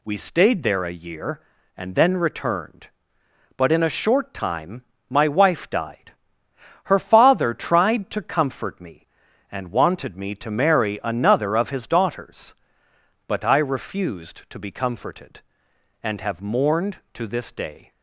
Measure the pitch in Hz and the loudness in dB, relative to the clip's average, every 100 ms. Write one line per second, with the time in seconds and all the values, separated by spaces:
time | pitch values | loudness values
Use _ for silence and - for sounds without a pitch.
0 | - 104 - 160 208 202 117 95 87 87 | -6 -6 -2 4 4 4 0 0 -2 -6
1 | 85 80 104 151 _ _ _ - 92 92 | -10 -8 -8 -8 _ _ _ -12 -4 2
2 | 175 185 165 - 131 95 76 - - _ | 2 2 -2 -2 -4 -4 -8 -20 -20 _
3 | _ _ _ _ _ - 131 165 165 - | _ _ _ _ _ 0 2 4 2 0
4 | 214 269 - - 98 82 78 120 _ _ | 0 0 -2 -6 -4 -4 -8 -14 _ _
5 | _ 135 151 151 190 170 - 87 78 73 | _ 2 2 4 4 4 -4 -4 -4 -12
6 | - _ _ _ _ _ - - - 196 | -20 _ _ _ _ _ -20 -20 0 0
7 | - 220 254 214 123 113 - 170 196 226 | 6 8 8 6 0 -2 2 4 4 0
8 | 190 214 - - 139 - 104 - 85 73 | -4 -10 -4 0 0 -2 -8 -8 -16 -18
9 | _ _ _ _ _ 98 90 104 151 180 | _ _ _ _ _ -10 -4 2 2 2
10 | 123 90 98 104 113 107 151 151 104 104 | -6 -8 -8 -8 -6 0 2 2 0 -2
11 | 117 117 160 185 101 110 117 135 - 170 | -4 0 2 2 2 0 0 -6 0 0
12 | 185 - - - - _ _ _ _ _ | 0 -4 -16 -18 -18 _ _ _ _ _
13 | _ _ - 101 107 139 139 131 - 196 | _ _ -6 -2 2 2 2 -4 -4 -4
14 | 175 92 82 - - 104 101 - 127 117 | -4 -4 -12 -16 -16 -10 -10 -4 -4 -4
15 | 98 - - - _ _ _ _ _ _ | -10 -14 -20 -20 _ _ _ _ _ _
16 | 110 104 107 92 101 120 143 160 196 - | -6 -4 -6 -6 -4 0 2 0 -2 -8
17 | _ - 113 120 - - 80 76 - _ | _ -10 -6 -6 -6 -8 -10 -10 -20 _